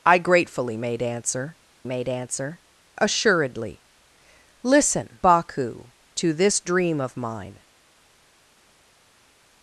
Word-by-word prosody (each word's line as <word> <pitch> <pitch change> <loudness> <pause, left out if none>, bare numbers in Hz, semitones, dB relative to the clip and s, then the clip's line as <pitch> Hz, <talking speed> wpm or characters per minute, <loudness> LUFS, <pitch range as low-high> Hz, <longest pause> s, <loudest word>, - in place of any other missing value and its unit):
I 175 +1 +8
gratefully 170 -10 +1
made 120 +1 -4
answer 125 +5 -4 0.3
made 125 +1 -5
answer: 135 - -6 0.3
"Assuredly! - - +1 0.8
Listen, 280 +3 +3
Baku, 140 - +2 0.2
to 170 -3 0
this 195 +5 +3
dream 175 -3 0
of 130 -3 -6
mine! 110 -5 -10
130 Hz, 85 wpm, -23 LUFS, 120-175 Hz, 0.8 s, I